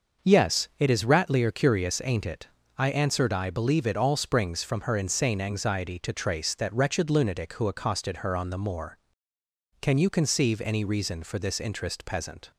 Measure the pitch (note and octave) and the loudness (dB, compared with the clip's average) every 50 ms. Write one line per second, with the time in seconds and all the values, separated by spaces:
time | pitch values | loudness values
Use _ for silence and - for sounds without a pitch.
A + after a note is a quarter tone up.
0 | _ _ _ _ _ F#3 G3+ F3 A2 F2 - - - - _ _ D3 C3+ B2 G2+ | _ _ _ _ _ 6 8 8 6 4 0 -2 -4 -4 _ _ 2 2 2 2
1 | F#2+ A2+ C#3+ F3 F#3+ - C#3 B2+ A#2+ A2+ - - - C#3 A2+ F#2+ F2+ F2 - - | 4 4 4 4 4 2 0 2 2 0 0 2 2 4 4 4 0 -2 -2 -2
2 | - C3 B2+ A2 - F2+ - - - _ _ _ _ _ _ - C3 C#3 C#3+ C#3 | -2 -2 -2 -2 -2 -4 -8 -8 -14 _ _ _ _ _ _ -2 -2 0 0 0
3 | D3 C#3 - - C3+ A2+ G2 F#2 F#2+ F#2 F2 G#2+ A2+ B2+ D3+ D#3+ A#2+ A#2 F#2+ G2+ | 0 0 2 0 0 0 0 -2 -2 -4 -2 -2 0 2 2 2 2 0 0 2
4 | A#2 C#3 D3 C#3+ - - - B2 G2+ F2 E2+ - - - A#2+ G#2 - - A#2 G#2 | 2 2 0 0 0 2 2 2 2 0 -4 -6 -6 -4 -6 -4 -2 -2 -2 -2
5 | G2 F#2 - - D3+ B2+ G#2+ F#2+ F#2+ G2 G2+ F#2+ - A2+ G2 F#2+ F#2 F2+ F2+ F2 | 0 -2 -2 0 0 0 0 0 -2 -4 -4 -2 -2 -2 -2 -2 -4 -6 -8 -6
6 | - - - - - G#2 F2 D#2+ E2 - - - A#2 F#2 F#2+ A#2+ C3+ C#3+ - - | -6 -6 -6 -2 -2 -2 -2 -2 -4 -6 -4 -2 -4 -2 0 0 0 0 2 -2
7 | E3+ D3+ D3+ D3+ C3 G#2 E2+ F2+ E2 - - - A#2 G2+ - - - A2+ G2 - | 0 2 4 2 4 2 0 -4 -8 -10 -4 -2 -2 -2 -2 -2 -2 -2 -2 -2
8 | - - F2+ - - G2 F#2 F2+ F2+ F2+ F2+ F#2 G2+ G#2 F2+ E2 D#2 D2+ - _ | -4 -6 -8 -4 -4 -2 -2 -2 -2 -4 -4 -4 -4 -4 -4 -6 -8 -10 -14 _
9 | _ _ _ _ _ _ _ _ _ _ _ _ _ _ _ _ - D3 C3+ C3+ | _ _ _ _ _ _ _ _ _ _ _ _ _ _ _ _ 0 2 4 4
10 | E3+ G3 - F3 D#3 - - - C#3+ A#2 A2 G#2 - A2 A2 A2 G#2 F#2+ G#2+ G#2 | 4 2 2 2 0 2 2 2 2 2 2 0 -2 -2 0 0 0 0 -2 -2
11 | G2 - F2+ E2 E2 - - G2+ F#2 G2 - - D#2 G#2+ G2+ - - E2+ - - | -2 -4 -6 -8 -8 -6 -6 -4 -4 -4 -4 -4 -6 -6 -6 -4 -6 -6 -6 -8
12 | - - - F2 - - D#2+ E2 - - _ | -8 -6 -6 -6 -6 -8 -14 -16 -20 -20 _